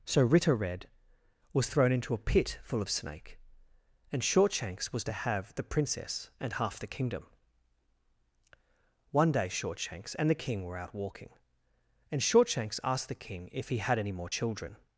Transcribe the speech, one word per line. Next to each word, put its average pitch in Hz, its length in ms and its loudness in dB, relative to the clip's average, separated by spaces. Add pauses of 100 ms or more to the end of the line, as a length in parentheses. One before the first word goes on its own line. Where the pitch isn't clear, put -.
So - 180 6
Ritter 143 320 6
Red 92 340 -4 (640)
was 131 140 2
thrown 127 240 4
into 127 220 0
a 110 40 0
pit - 460 2
full 113 180 -2
of 95 80 -4
snake, - 500 -8 (720)
and 131 100 -2
Shortshanks 131 720 2
was 117 140 -4
to 113 60 -2
have 104 440 -2
the - 80 -4
Princess - 760 -4
and 120 140 -4
half - 260 -2
the 113 80 -10
kingdom. 117 400 -6 (1800)
One 160 200 6
day 110 160 2
Shortshanks - 680 -6
and 156 120 2
the 160 60 4
king 107 300 -4
were 90 120 -6
out 90 160 -10
walking, 101 360 -8 (840)
and 143 100 0
Shortshanks 214 600 2
asked 131 260 -4
the 135 60 -6
king 90 360 -12
if - 180 -6
he 123 80 0
had 113 220 0
any 101 120 -4
more 87 180 -6
children? 95 500 -6 (200)